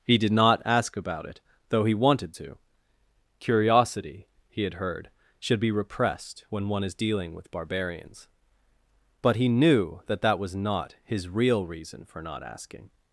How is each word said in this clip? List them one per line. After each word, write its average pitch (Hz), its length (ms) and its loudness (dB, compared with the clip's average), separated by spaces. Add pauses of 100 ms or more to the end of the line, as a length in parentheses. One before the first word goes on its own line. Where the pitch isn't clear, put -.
He 120 140 6
did 104 140 2
not 110 340 6
ask 117 320 0
about 82 280 -8
it, - 160 -18 (280)
though 113 140 2
he 110 100 2
wanted 113 400 2
to; - 240 -16 (800)
curiosity, 110 880 2 (220)
he 107 140 -4
had 90 120 -2
heard, 90 340 -6 (300)
should 117 200 0
be 113 120 0
repressed - 760 -4
when 101 200 -4
one 101 140 -2
is 92 120 -4
dealing 98 400 -4
with 90 160 -16
barbarians. 87 760 -8 (960)
But 117 140 4
he 123 120 2
knew 117 580 4
that 104 140 -4
that 107 180 2
was 92 160 -6
not 98 500 -4
his 95 240 -6
real 107 380 2
reason 82 380 -14
for - 180 -16
not - 220 -10
asking. - 460 -16 (240)